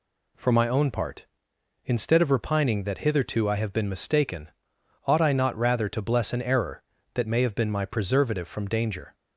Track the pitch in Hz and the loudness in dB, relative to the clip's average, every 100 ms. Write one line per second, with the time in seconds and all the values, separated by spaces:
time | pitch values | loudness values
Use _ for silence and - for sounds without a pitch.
0 | _ _ _ _ - 117 117 131 147 104 | _ _ _ _ 2 4 4 2 0 -2
1 | 76 - - _ _ _ _ _ - 120 | -6 -8 -20 _ _ _ _ _ -2 -2
2 | - 165 151 135 - 156 139 104 98 95 | 4 4 4 0 2 0 2 0 -2 -2
3 | 151 143 - 113 104 104 107 110 104 98 | 0 0 0 0 0 0 -2 -2 -2 -2
4 | - 151 143 80 80 _ _ _ _ _ | 0 0 0 -6 -12 _ _ _ _ _
5 | - 160 156 135 131 - 120 120 104 - | 0 2 2 2 0 0 0 0 -2 -2
6 | 101 120 113 123 120 131 80 67 _ _ | 0 0 0 -2 0 0 -2 -8 _ _
7 | _ - 110 117 127 104 107 104 98 117 | _ -4 0 0 0 0 -2 -2 -2 -2
8 | 92 131 127 95 85 - 98 113 113 92 | 0 2 0 -2 -6 -8 -2 -2 -2 -6
9 | 71 _ _ | -12 _ _